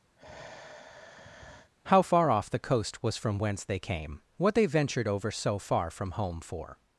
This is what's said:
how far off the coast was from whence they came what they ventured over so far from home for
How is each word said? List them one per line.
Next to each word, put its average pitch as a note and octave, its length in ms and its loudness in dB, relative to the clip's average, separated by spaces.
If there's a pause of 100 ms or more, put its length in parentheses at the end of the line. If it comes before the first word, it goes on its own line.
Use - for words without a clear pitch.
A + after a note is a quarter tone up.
(1900)
how F#3+ 160 8
far E3+ 300 4
off G#2 180 2
the - 160 -4
coast A#2+ 340 0
was A2 160 -2
from G#2 220 -2
whence G2+ 240 0
they G2 160 -4
came D#2 420 -6 (180)
what G3+ 180 2
they A3 120 4
ventured C#3 400 0
over G2+ 240 -2
so G#2 280 -2
far F#2 320 -2
from F#2 220 -6
home F2 280 -4
for - 360 -12 (220)